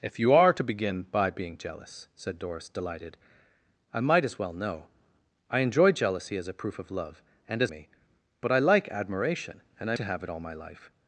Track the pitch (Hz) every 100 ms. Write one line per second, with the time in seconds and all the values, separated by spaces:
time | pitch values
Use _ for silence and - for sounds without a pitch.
0 | 104 - 117 147 185 - 120 104 107 92
1 | 92 104 95 92 87 82 87 80 - -
2 | - - - 85 90 82 - 101 90 82
3 | 82 - _ _ _ _ _ _ _ 117
4 | 135 170 131 - 92 85 104 80 - _
5 | _ _ _ _ _ 127 127 127 190 160
6 | 104 92 - 98 90 - 110 - 90 95
7 | 80 - _ _ - 113 117 78 78 _
8 | _ _ _ _ 117 131 147 202 - 101
9 | 98 95 127 170 - 82 _ _ 104 117
10 | 101 90 87 82 82 78 80 - - _